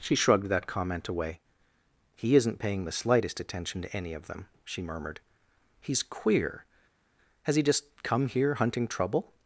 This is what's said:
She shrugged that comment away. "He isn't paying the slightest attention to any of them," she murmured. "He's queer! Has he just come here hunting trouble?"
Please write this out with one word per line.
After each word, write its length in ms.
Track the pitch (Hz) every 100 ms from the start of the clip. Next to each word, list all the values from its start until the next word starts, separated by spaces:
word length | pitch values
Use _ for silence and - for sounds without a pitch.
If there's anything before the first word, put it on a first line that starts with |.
She 140 | -
shrugged 340 | 139 - 104 98
that 160 | 92
comment 420 | - 104 90 87 -
away. 340 | 87 80 82 _ _ _ _ _ _ _
"He 200 | _ 117
isn't 220 | 139 113 104
paying 280 | 107 98
the 60 | 85
slightest 480 | - 117 123 101 -
attention 440 | - 92 87 92
to 140 | 90 104
any 180 | 87
of 100 | 78
them," 220 | - 85 95 _
she 160 | - -
murmured. 380 | 87 80 76 78 _ _ _ _ _ _
"He's 220 | - 131
queer! 640 | - - 220 185 78 - - _ _ _ _ _ _ _
Has 140 | - 151
he 60 |
just 220 | 147 143 - _
come 260 | - 117 135
here 260 | 123 143
hunting 340 | - 120 120 113
trouble?" 460 | - 92 143 - _